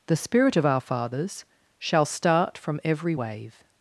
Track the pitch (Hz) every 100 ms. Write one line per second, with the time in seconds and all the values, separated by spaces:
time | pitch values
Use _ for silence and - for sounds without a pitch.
0 | - 160 - 233 269 180 147 131 - 123
1 | 117 131 185 - - _ _ _ - 165
2 | 147 - 175 165 180 - - 151 160 151
3 | 170 156 113 107 110 _ _ _